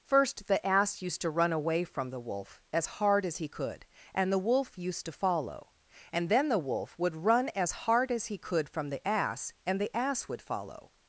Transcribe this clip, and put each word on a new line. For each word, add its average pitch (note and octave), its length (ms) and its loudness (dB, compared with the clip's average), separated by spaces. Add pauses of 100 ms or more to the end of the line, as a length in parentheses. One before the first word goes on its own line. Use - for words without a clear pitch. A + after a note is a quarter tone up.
First - 460 2
the G3 180 2
Ass G3 360 2
used F3+ 200 -6
to E3+ 80 0
run E3+ 240 2
away D#3+ 300 0
from C3 260 -4
the B2+ 100 -8
Wolf G2+ 440 -8 (100)
as D#3+ 240 -2
hard G3+ 280 4
as E3+ 120 -4
he D#3 100 -4
could, B2 380 -6 (280)
and F#3+ 200 2
the F#3+ 100 2
Wolf B3+ 340 0
used F3+ 280 -6
to E3 60 -6
follow; C#3+ 640 -2 (380)
and E3+ 200 0
then C4+ 180 4
the A#3+ 100 2
Wolf A#2+ 400 -4
would F3 160 0
run A3+ 360 2
as - 340 -4
hard B3 260 2
as A#3 180 -4
he G#3 100 -6
could D#3 320 -2
from D3 180 -4
the C#3 180 -6
Ass, D#3+ 460 -2 (140)
and F#3+ 120 0
the G3+ 160 -2
Ass B3+ 320 -2
would A#2+ 140 -6
follow. G2+ 520 -8 (160)